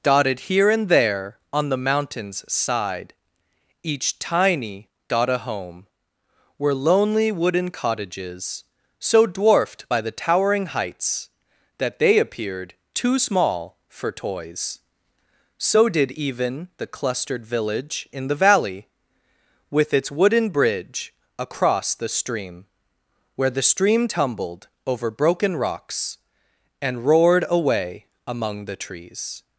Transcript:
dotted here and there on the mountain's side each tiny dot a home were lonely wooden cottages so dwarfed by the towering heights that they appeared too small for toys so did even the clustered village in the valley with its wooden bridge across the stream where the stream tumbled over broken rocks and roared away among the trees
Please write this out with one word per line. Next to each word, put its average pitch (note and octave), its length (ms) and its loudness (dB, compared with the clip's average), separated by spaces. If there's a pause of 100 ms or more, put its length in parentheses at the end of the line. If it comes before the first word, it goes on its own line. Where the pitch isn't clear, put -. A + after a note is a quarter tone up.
dotted C3+ 380 4
here G3 280 2
and A3 200 0
there G#2+ 480 2 (160)
on D3 160 -2
the C3+ 80 0
mountain's C3 720 -4
side G2 640 -4 (720)
each D3 340 -4
tiny D3 720 -2 (180)
dot A#2+ 220 0
a B2+ 100 -2
home G2 460 -10 (720)
were C#3+ 160 2
lonely G#3 580 2
wooden F3+ 380 0
cottages F#2+ 960 -6 (340)
so A3+ 300 4
dwarfed F#3+ 600 2
by A#2+ 120 0
the G#2+ 120 -6
towering G3 540 0
heights - 600 -6 (500)
that B2 200 -4
they G3 200 6
appeared F#2+ 560 -4 (180)
too B3+ 260 0
small A#2 600 0 (100)
for - 240 -6
toys F2 680 -8 (760)
so A3 320 4
did D3+ 240 2
even C3 640 -4
the A#2 100 -6
clustered B2 600 -6
village A2+ 680 -4
in C3+ 160 -8
the D3 60 0
valley D3 540 2 (840)
with D3 240 2
its C3+ 180 0
wooden G3+ 380 4
bridge A#2 640 -2 (240)
across B2 560 -2
the A2+ 160 -6
stream F#2+ 560 -6 (720)
where C3 140 2
the B2+ 120 -4
stream A3 480 2
tumbled G2+ 580 -4 (180)
over A#2+ 240 -2
broken F3 460 0
rocks - 600 -6 (640)
and B2 240 -4
roared E3+ 440 6
away A2 580 0 (200)
among G#2+ 380 -6
the G2 120 -8
trees - 680 -12 (140)